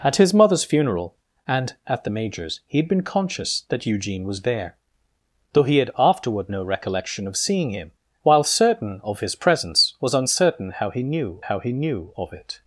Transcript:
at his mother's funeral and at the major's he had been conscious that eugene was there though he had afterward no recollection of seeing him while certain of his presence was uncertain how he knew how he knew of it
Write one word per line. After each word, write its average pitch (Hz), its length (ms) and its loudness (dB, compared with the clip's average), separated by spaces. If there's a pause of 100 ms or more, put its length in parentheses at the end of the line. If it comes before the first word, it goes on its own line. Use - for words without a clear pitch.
at 143 120 2
his 190 180 6
mother's 208 300 6
funeral 107 500 0 (340)
and 131 280 -2 (100)
at - 200 -4
the 127 40 -2
major's 104 580 -6
he - 120 -2
had 156 100 0
been 190 140 0
conscious - 680 -4
that 127 160 -4
eugene 98 400 -4
was 98 180 -6
there 107 360 -4 (760)
though 147 120 6
he 143 120 2
had 131 220 4
afterward 117 500 2
no 98 160 -4
recollection 95 640 -4
of 98 80 -8
seeing 180 360 -2
him 90 200 -10 (320)
while 151 180 6
certain 143 600 0
of 104 160 -4
his 101 160 -4
presence - 640 2
was 131 120 0
uncertain 135 600 0
how 104 180 -4
he 123 140 -4
knew 135 400 -4
how 101 180 -4
he 120 140 -4
knew 127 420 -4
of 92 160 -8
it - 240 -16 (120)